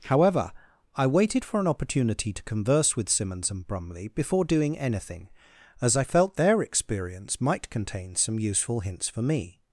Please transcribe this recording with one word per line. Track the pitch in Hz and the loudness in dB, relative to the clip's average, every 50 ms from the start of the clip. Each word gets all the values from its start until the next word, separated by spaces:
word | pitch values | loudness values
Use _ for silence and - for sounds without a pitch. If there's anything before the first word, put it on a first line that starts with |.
| - | 0
However, | - 135 143 170 196 180 143 90 - - - - _ _ _ _ _ _ | 2 4 6 6 4 4 2 -2 -4 -8 -16 -20 _ _ _ _ _ _
I | - 135 | 0 2
waited | 131 135 180 214 214 - 262 - | 4 4 4 4 4 2 -2 -2
for | - - 214 | 0 -2 0
an | 196 | 2
opportunity | 175 139 - 143 - - 139 127 113 104 - - 107 98 | 0 0 0 -4 -2 0 2 2 2 0 0 -4 -6 -6
to | - - | -8 -8
converse | - 110 107 101 110 139 156 147 - - | -4 -4 -2 2 4 4 4 4 2 0
with | 123 101 - | 0 0 0
Simmons | - - 104 95 92 90 87 - | 0 0 0 -4 -6 -6 -6 -6
and | 98 95 87 | -6 -6 -6
Brumley | - 101 92 85 85 87 85 95 110 | -6 -6 -6 -6 -10 -10 -10 -12 -6
before | _ - 147 - 190 185 180 | _ -4 -2 0 2 0 2
doing | 156 165 156 151 147 156 | 2 2 2 2 0 -2
anything | - 143 131 113 98 - - 87 87 95 - - _ _ _ - - - - _ - | -2 -2 -2 -2 -2 -4 -8 -14 -14 -14 -18 -20 _ _ _ -20 -20 -20 -20 _ -2
as | 127 120 - | 0 2 2
I | 139 131 | 2 0
felt | - - 170 185 196 _ | 4 4 4 4 4 _
their | - 156 190 220 214 | 2 4 4 4 4
experience | 151 - - - - - 110 98 92 90 90 92 98 - - - | 2 0 -2 -4 -2 -2 -4 -4 -4 -6 -8 -12 -8 -8 -4 0
might | 123 135 180 - - - | 0 0 0 0 -4 -6
contain | - 120 101 - - 98 92 92 90 | -6 -6 -4 -4 -6 -10 -10 -6 -2
some | - - - 110 | -2 -2 0 0
useful | 110 107 104 98 - - - 117 117 | -2 -2 0 0 -2 -2 -2 -4 -4
hints | 90 95 92 - - | -4 -4 -6 -6 -8
for | - - 113 | -6 -4 -2
me. | 117 135 160 135 87 92 - _ _ _ | 0 0 0 0 -2 -8 -14 _ _ _